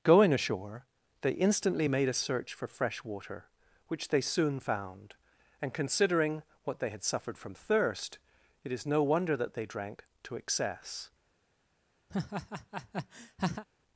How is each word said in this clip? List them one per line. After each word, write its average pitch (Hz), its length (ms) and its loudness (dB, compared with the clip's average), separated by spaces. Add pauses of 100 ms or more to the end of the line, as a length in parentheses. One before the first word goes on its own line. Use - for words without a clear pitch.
Going 180 300 10
ashore 104 520 -4 (360)
they 135 120 0
instantly 180 540 2
made 135 220 2
a 123 60 0
search - 400 -4
for - 140 -8
fresh - 360 -4
water, 101 400 -8 (460)
which - 180 -6
they 143 140 4
soon 147 360 0
found, 101 580 -6 (460)
and 135 120 -6
considering 156 680 2 (220)
what 135 160 -6
they 117 100 -2
had 101 140 -10
suffered - 340 -4
from 98 160 -12
thirst, - 680 -2 (440)
it 123 80 -6
is 127 140 -6
no 147 180 2
wonder 156 320 2
that 117 180 -4
they 113 120 -4
drank 104 400 -8 (180)
to 123 120 -10
excess. - 760 -6 (2750)